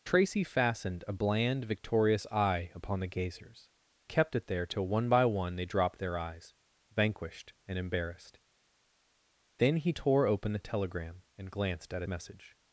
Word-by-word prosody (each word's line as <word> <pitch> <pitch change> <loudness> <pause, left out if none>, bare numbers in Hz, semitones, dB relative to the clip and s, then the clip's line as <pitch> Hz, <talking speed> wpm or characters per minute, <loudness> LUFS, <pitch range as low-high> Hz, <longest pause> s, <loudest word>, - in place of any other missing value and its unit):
Tracy 190 +2 +4
fastened 115 - 0
a 105 - -4
bland 115 +6 +1
victorious 110 -1 +2
eye 95 -5 +1
upon 100 -1 -4
the 95 - -3
gazers, 90 -1 -7 0.4
kept 160 -4 +2
it 115 - -2
there 90 -1 -2
till 95 +1 -3
one 110 +4 +1
by 125 +1 +7
one 95 -6 0
they 90 0 -3
dropped 90 0 +1
their 90 -2 -3
eyes, 85 0 -9 0.4
vanquished 105 -6 -1
and 95 -1 -5
embarrassed. 90 -2 -5 1.2
Then 140 +7 +5
he 170 +1 +1
tore 140 -3 +4
open 105 0 +1
the 105 - -2
telegram 90 -3 -5
and 95 -2 -12
glanced 95 -6 -4
at 90 -1 -4
message. 90 -3 -10
100 Hz, 155 wpm, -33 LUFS, 90-115 Hz, 1.2 s, by